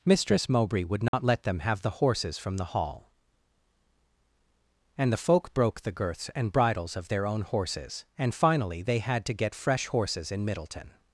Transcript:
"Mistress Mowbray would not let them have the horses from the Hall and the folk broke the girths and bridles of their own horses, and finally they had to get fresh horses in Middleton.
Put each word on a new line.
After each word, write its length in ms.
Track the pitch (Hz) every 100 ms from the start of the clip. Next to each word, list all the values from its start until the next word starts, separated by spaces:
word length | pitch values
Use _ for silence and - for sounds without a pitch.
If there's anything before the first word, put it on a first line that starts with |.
"Mistress 440 | - 190 - 196 -
Mowbray 340 | 123 107 101
would 200 | 87 101
not 200 | 117 127
let 200 | 123 120
them 160 | 107 90
have 220 | 87 104
the 160 | 107 -
horses 400 | 139 110 85 -
from 180 | - 95
the 100 | 87
Hall 440 | 104 78 - - _ _ _ _ _ _ _ _ _ _ _ _ _ _ _ _ _ _ -
and 100 | 131
the 60 | 110
folk 380 | - 175 -
broke 260 | - 117 -
the 120 | -
girths 380 | 90 95 82 - -
and 160 | 113
bridles 420 | 131 117 98 85
of 140 | - 85
their 180 | 101 101
own 140 | 107
horses, 640 | 98 110 92 - 69 - - -
and 160 | 127
finally 480 | - 160 160 98 82
they 160 | 90 117
had 260 | 113 120
to 80 | 101
get 220 | 107 107
fresh 320 | - - 131 -
horses 440 | 123 101 90 80
in 140 | 101
Middleton. 460 | 104 90 78 - 67 _ _